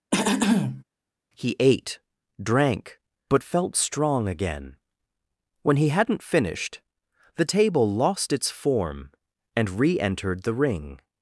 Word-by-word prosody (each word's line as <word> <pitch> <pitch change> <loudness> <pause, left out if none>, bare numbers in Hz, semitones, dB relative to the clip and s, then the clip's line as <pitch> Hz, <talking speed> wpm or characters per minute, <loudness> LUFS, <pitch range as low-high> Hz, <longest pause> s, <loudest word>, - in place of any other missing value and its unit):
He - - -4
ate, - - +3 0.4
drank, 125 +5 +1 0.3
but 140 - +3
felt 175 +1 -2
strong 140 -7 +1
again. 75 -7 -6 0.9
When 145 -1 +4
he 155 +1 +3
hadn't 210 +9 +1
finished, - - -1 0.6
the 170 - +2
table 200 - +3
lost 145 - 0
its 140 - +1
form, 75 - -3 0.4
and 110 -3 -1
re 160 +7 +3
entered 95 -2 -3
the 115 - -1
ring. 100 - -2
115 Hz, 110 wpm, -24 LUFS, 95-150 Hz, 0.9 s, When